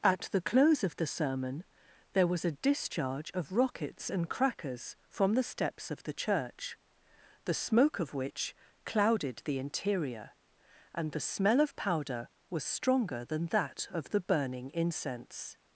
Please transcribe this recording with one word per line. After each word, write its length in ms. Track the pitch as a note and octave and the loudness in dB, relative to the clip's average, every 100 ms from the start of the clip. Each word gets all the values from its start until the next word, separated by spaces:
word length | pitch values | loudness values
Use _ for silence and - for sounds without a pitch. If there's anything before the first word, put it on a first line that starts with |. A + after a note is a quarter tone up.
At 260 | G3+ F#3 - | 4 2 0
the 100 | F#3+ | -2
close 420 | - B3 D4+ D#4 | 4 6 6 6
of 120 | F3+ | 2
the 100 | - | 0
sermon 580 | D#3+ - C#3+ C3 B2+ C#3 - _ - - _ | -4 0 0 0 -2 -4 -10 _ -20 -20 _
there 120 | F#3+ | 2
was 180 | F3 F3 | 4 4
a 100 | F3 | 0
discharge 760 | D3 C4+ C#4+ - - C3 C3+ D#3 | 0 2 2 -2 -2 -2 -2 -4
of 160 | F#3 C#3+ | -6 -2
rockets 580 | G3 B3+ - - - - | 2 2 0 -6 -6 -4
and 200 | G3+ E3+ | -2 -2
crackers 680 | - C4 - C#3 B2 - - _ | 0 0 0 -6 -6 -10 -16 _
from 240 | - G3 | 0 2
the 100 | A3+ | 2
steps 480 | B3 - D#3 - - | -2 -2 -4 -4 -8
of 120 | C#3+ | -6
the 100 | - | -6
church, 640 | - - F#3 B2 - - - _ _ _ - - _ | -4 0 0 0 -10 -12 -12 _ _ _ -20 -20 _
the 80 | - | -4
smoke 460 | D#3+ - A3 D4 - | -2 2 4 4 2
of 140 | D#3 | -4
which 420 | C#3 C3 - - - - _ | -2 -4 -6 -8 -10 -20 _
clouded 580 | - G#3+ G#3 A3+ C3+ A#2+ | -4 2 2 2 -2 -4
the 140 | - C3+ | -4 -2
interior, 720 | C#3 - G3+ G3 C#3+ A2+ G#2 _ _ _ _ - _ | -2 -4 -2 0 -2 -6 -12 _ _ _ _ -20 _
and 160 | - D#3 | -4 -4
the 80 | D3 | -4
smell 420 | - - G3 B3+ | -6 0 4 4
of 140 | D4 | 2
powder 540 | - G3+ E3 C#3+ A#2+ - _ _ | 0 -2 0 -2 -6 -6 _ _
was 140 | E3 | -6
stronger 600 | - - - C4 G3 A#2+ | -4 -2 2 2 0 -4
than 240 | B2 D#3 E3+ | -4 -2 0
that 400 | G#3+ C#3+ - - | 0 0 -6 -6
of 180 | E3 - | -6 -2
the 100 | G3+ | -2
burning 520 | - E3 C3 B2+ C3 | 2 2 2 -4 -4
incense. 840 | E3+ E3+ - D3 B2 - - - - _ | 0 0 0 -4 -6 -10 -14 -14 -16 _